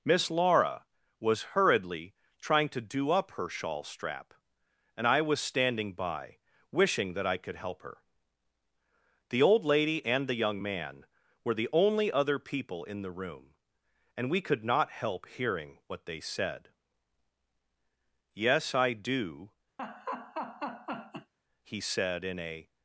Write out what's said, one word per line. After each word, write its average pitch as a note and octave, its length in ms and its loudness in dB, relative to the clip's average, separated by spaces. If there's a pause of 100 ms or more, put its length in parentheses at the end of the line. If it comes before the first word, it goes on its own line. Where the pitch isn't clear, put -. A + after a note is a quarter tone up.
Miss E3 280 2
Laura D#3+ 540 4 (340)
was A2 340 0
hurriedly F#2+ 600 2 (260)
trying D3+ 280 4
to C3 120 -4
do C#3 300 -2
up F#3+ 200 0
her F2+ 180 -6
shawl D2+ 340 -6
strap, - 500 -10 (640)
and A#2 100 0
I C3+ 140 4
was D3+ 180 0
standing A#2 540 0
by, E2 440 -6 (340)
wishing D#3 420 0
that F#2+ 140 -2
I F#2 100 0
could F#2 180 -10
help - 280 -10
her. - 140 -14 (1300)
The B2 140 4
old G3 200 8
lady D3+ 420 2
and C3 220 2
the C3 80 0
young G#2+ 280 0
man D#2+ 420 -6 (400)
were A#2 100 0
the A2 180 0
only G#3 380 2
other C#3+ 280 0
people G#2+ 460 -6
in G2+ 180 -8
the F#2 100 -8
room, D#2 440 -10 (600)
and B2 140 -4
we F#3 100 0
could B2+ 240 -2
not B2+ 260 2
help G#2 380 -6
hearing E2+ 580 -4
what F2+ 200 -12
they D#2+ 140 -8
said. - 500 -6 (1600)
"Yes, B2 400 2
I B2+ 200 4
do," G#2 580 -4 (2000)
he G#2 180 -8
said F#2 420 -2
in F#2 160 -4
a E2 300 -10 (140)